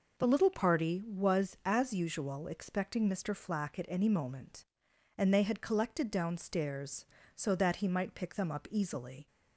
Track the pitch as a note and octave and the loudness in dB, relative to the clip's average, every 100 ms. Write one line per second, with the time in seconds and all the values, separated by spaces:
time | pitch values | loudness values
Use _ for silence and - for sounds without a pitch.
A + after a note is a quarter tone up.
0 | _ _ B3 C#4 F#4+ - F#3 E3 D#3+ F3+ | _ _ 4 6 4 4 4 4 2 -2
1 | A3+ F#3+ G3 F#3+ G3 - F#3+ A3 B3+ F#3+ | -4 0 4 4 2 -4 0 0 0 -2
2 | E3 D#3+ C#3 C#3 D#3 D#3+ - G#3 F#3 A#3 | -2 -2 -4 -6 -8 -10 -6 -4 -2 0
3 | G#3+ F#3 - G3+ - D#3+ D3 - - F3+ | 0 0 -4 -6 -4 -4 -4 -6 -6 0
4 | G#3+ F#3+ B2+ C3 - - _ _ _ _ | 2 2 0 -8 -14 -20 _ _ _ _
5 | _ - G3 G3+ G3+ A3 - G#3+ A3+ - | _ 0 4 4 4 -2 0 0 0 -2
6 | A#3 G3 E3+ F3 - F3 D3 C#3 C#3 - | -2 0 -2 -4 -4 -2 -2 -4 -8 -12
7 | - - - - - F3+ F3+ F3 G3 F3+ | -16 -20 -20 -6 -2 2 2 2 0 0
8 | F#3 - F3+ - F3 D3 - G#3 G3 C3+ | -2 -6 -8 -4 -4 -4 -4 -2 -2 -4
9 | B2 C3+ - _ _ | -10 -14 -18 _ _